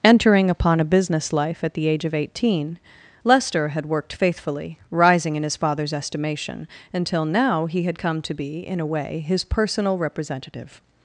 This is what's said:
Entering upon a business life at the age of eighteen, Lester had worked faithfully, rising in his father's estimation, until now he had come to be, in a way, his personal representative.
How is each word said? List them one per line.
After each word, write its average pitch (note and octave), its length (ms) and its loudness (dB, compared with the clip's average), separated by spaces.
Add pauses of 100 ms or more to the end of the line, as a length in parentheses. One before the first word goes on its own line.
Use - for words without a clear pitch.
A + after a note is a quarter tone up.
Entering G#3 460 6
upon E3+ 300 2
a D#3+ 60 2
business E3+ 460 0
life D#3 320 -2
at D#3+ 120 -4
the D#3 120 -2
age D#3 180 0
of D#3 100 -2
eighteen, D#3+ 640 -2 (460)
Lester A3+ 440 2
had D3 160 -4
worked D#3 280 -4
faithfully, D#3+ 680 -4 (120)
rising E3 440 4
in D3+ 80 -2
his D3+ 140 -4
father's D3+ 360 -2
estimation, D3+ 760 -6 (240)
until E3+ 320 -2
now F3 400 0
he E3+ 180 -2
had F3 160 -4
come D#3+ 240 -4
to D#3 140 -8
be, D3 260 -8
in F3+ 220 -6
a D#3 40 -2
way, D#3 400 -4
his F3+ 200 -2
personal G3+ 520 0
representative. C#3 840 -8 (220)